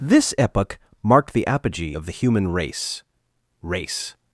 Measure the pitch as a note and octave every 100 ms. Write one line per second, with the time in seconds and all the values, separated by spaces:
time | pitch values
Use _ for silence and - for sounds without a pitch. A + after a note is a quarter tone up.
0 | C#3+ C#4+ - - A#2+ G2+ G2 - _ _
1 | G#2+ C3+ C#3+ A#2+ - C#3 A2+ G#2+ E2 D2
2 | D#2+ - B2+ A2+ F#2 F2 D2+ - - -
3 | _ _ _ _ _ _ E2+ F2+ D2+ -
4 | - _ _